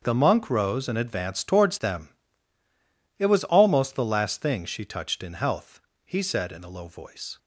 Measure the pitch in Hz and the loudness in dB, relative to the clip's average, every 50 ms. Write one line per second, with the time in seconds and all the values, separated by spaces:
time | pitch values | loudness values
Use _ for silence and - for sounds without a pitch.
0 | _ 123 117 123 139 165 214 233 226 - 127 110 101 98 107 131 135 - 113 113 | _ 0 2 4 6 6 4 4 2 0 0 0 2 0 0 -2 -4 -4 -4 -4
1 | 120 117 - 92 90 95 95 - - - 185 208 208 190 - - - 101 92 82 | -4 -4 -4 -4 -4 -4 -4 -6 -2 2 4 4 4 2 0 -4 -4 -4 -4 -6
2 | 76 - _ _ _ _ _ _ _ _ _ _ _ _ _ _ _ _ _ _ | -10 -16 _ _ _ _ _ _ _ _ _ _ _ _ _ _ _ _ _ _
3 | _ _ _ _ 196 202 208 190 - - 165 185 214 208 165 135 135 - - - | _ _ _ _ 2 4 4 2 2 4 6 8 8 8 6 2 2 0 -2 -4
4 | 123 110 107 107 107 101 - - - 151 131 95 85 - - - 104 _ - 90 | -2 0 0 0 0 -2 -4 -4 -2 -2 -2 -2 -4 -8 -8 -10 -10 _ -8 -10
5 | 82 - - - 92 87 87 - 131 139 98 78 - - - - _ _ _ _ | -6 -6 -8 -8 -8 -12 -6 -4 -2 -2 -2 -4 -8 -18 -20 -20 _ _ _ _
6 | _ _ - 190 190 - - 110 90 90 - 87 90 90 92 90 87 85 - - | _ _ -6 -4 -4 -2 -2 -4 -4 -4 -8 -12 -14 -12 -12 -12 -12 -12 -14 -16
7 | 78 - - - - - - _ _ | -18 -16 -16 -16 -14 -14 -14 _ _